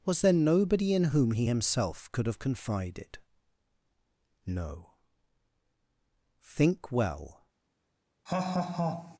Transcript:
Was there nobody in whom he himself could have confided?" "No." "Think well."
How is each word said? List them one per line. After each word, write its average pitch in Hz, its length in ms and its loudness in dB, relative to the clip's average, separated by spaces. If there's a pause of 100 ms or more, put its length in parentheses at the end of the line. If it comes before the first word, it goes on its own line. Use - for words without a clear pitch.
Was 180 180 2
there 190 120 6
nobody 190 600 4
in 170 200 2
whom 127 180 4
he 113 160 0
himself 113 680 0
could 117 140 -2
have 113 120 -4
confided?" 101 800 -6 (1300)
"No." 87 460 -8 (1500)
"Think - 540 -2
well." 80 500 -4 (1800)